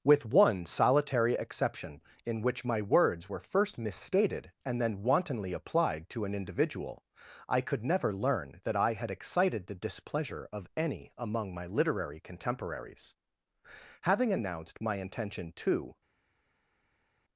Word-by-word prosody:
With 145 -1 +7
one 110 - +6
solitary 125 - +4
exception 75 +2 -3 0.2
in 115 -2 -2
which 125 +1 0
my 115 -3 +1
words 95 -2 +4
were 100 - -6
first 205 -2 +1
misstated 150 - 0
and 125 -2 -2
then 110 -4 -1
wantonly 130 - +2
applied 80 -1 0
to 115 -4 -4
an 100 0 -3
individual, 100 -3 -2 0.5
I - - +4
could - - -2
never 165 - +2
learn 95 - -1
that - - 0
I 115 - +4
had 110 -1 -5
excited 110 - +1
the 100 - -7
displeasure 90 - -5
of 100 -4 -8
any 160 -2 -2
among 110 -5 -3
my 90 0 -7
literary 75 -3 0
contemporaries. 90 -1 -7 0.9
Having 205 +5 +4
announced 90 - -4
my 110 -2 -1
intention 95 -3 -6 0.2
to - - 0
110 Hz, 135 wpm, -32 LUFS, 95-135 Hz, 0.9 s, With